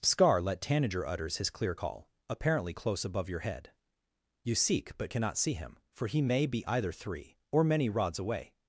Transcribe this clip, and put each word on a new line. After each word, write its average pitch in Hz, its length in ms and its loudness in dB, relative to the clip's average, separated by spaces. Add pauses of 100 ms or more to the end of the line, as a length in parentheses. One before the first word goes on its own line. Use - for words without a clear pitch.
Scar 131 380 6
let 92 200 -2
Tanager 110 440 0
utters 82 320 -4
his - 140 -2
clear 92 240 -2
call, - 360 -6 (200)
apparently 120 440 0
close 98 320 -2
above 92 260 -4
your 87 100 -4
head. 82 320 -6 (720)
You 120 100 0
seek - 440 0
but - 140 -6
cannot 113 280 -2
see - 160 0
him, - 260 -10 (140)
for - 140 -4
he 147 140 2
may 131 260 4
be 123 200 -2
either 107 240 0
three - 460 -8 (120)
or 156 140 4
many 156 260 4
rods 101 300 0
away. 98 360 -4 (140)